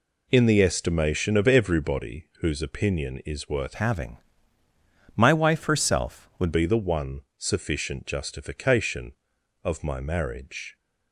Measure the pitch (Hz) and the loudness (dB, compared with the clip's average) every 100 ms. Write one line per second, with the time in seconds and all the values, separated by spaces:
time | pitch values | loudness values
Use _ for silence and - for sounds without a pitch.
0 | _ _ _ 127 117 104 92 - 90 82 | _ _ _ 4 6 6 6 2 0 2
1 | 78 78 - 104 107 131 98 82 73 67 | 0 0 2 2 6 4 4 0 0 -4
2 | 57 69 - _ 85 76 76 - 104 87 | -6 -12 -16 _ -4 -2 -6 -2 -2 0
3 | 67 65 - 73 - 73 65 - 110 95 | -4 -8 -8 -8 -6 -6 -6 -4 -4 -2
4 | 58 58 _ _ _ _ _ _ _ _ | -6 -12 _ _ _ _ _ _ _ _
5 | - - 120 160 160 160 - 151 - 69 | -10 2 4 6 2 2 0 0 2 0
6 | 60 - _ _ 87 82 85 113 92 80 | -2 -8 _ _ 0 2 2 0 0 -2
7 | 67 67 _ _ - 98 - 76 - 67 | -4 -10 _ _ -4 -4 -4 -6 -4 -8
8 | - 69 - - - - - 123 - 67 | -8 -8 -8 -12 -14 -6 0 2 0 -8
9 | 60 - _ _ _ _ 92 82 76 65 | -12 -18 _ _ _ _ -6 -4 -6 -6
10 | 69 87 69 60 67 - - _ _ _ | -4 -4 -4 -8 -12 -14 -16 _ _ _
11 | _ | _